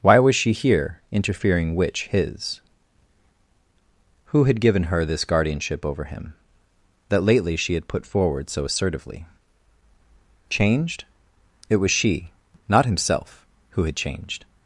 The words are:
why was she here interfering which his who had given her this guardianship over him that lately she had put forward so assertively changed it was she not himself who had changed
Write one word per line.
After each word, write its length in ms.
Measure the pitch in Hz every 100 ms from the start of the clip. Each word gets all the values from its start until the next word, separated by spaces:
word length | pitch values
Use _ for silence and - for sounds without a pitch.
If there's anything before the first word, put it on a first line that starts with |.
why 180 | 98 113
was 160 | 131
she 160 | 123 117
here 500 | 110 135 87 71 - _
interfering 640 | 104 98 92 104 87 82 85
which 320 | 85 - -
his 520 | 101 80 - - - _ _ _ _ _ _ _ _ _ _ _ _ _ _ _ _
who 200 | _ 151
had 160 | 135 113
given 240 | 113 98
her 200 | 82 85
this 200 | 80 80
guardianship 600 | - 82 78 73 - 76
over 200 | 76 73
him 300 | 71 - - - _ _ _ _ _ _ _
that 140 | 101
lately 320 | 98 120 85
she 180 | 82 -
had 120 | 85 -
put 180 | 92
forward 440 | - 104 90 69 71
so 160 | -
assertively 600 | 69 - 95 76 - - 82 _ _ _ _ _ _ _ _ _ _ _ _
changed 560 | - 104 127 165 - - _ _ _ _ _ -
it 80 | 107
was 140 | 95
she 420 | - 113 82 87 _ _ _ -
not 180 | 104
himself 600 | 123 87 - 78 - - _ _ _
who 120 | -
had 120 | 80
changed 500 | 76 - 64 - - - _